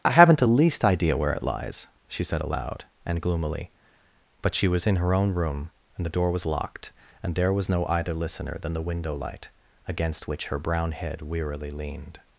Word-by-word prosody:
I - - +5
haven't 170 -2 +11
the 125 - +5
least 140 +5 +5
idea 85 -8 +4
where - - +1
it - - -4
lies," - - -4 0.2
she - - -3
said - - -1
aloud, - - -5 0.2
and 85 -1 -3
gloomily. 85 -3 -2 0.7
But - - +1
she 95 - +4
was 90 +1 +1
in 100 -3 +4
her 90 +1 +2
own 95 0 +3
room, 80 -3 -3 0.3
and 90 - -3
the - - -2
door 90 +1 +1
was 90 -1 -2
locked, 80 -2 -4 0.3
and 85 - -4
there 90 +1 +3
was 100 -1 0
no 90 -2 +1
either 85 0 0
listener 80 0 -3
than 85 - -4
the 80 - -3
window 85 -2 -4
light, 70 -2 -8 0.4
against 80 -1 -3
which - - -4
her 70 - -3
brown 85 +2 -1
head 75 - -7
wearily 75 -2 -5
leaned. 75 -1 -10
85 Hz, 205 wpm, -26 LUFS, 80-90 Hz, 0.7 s, haven't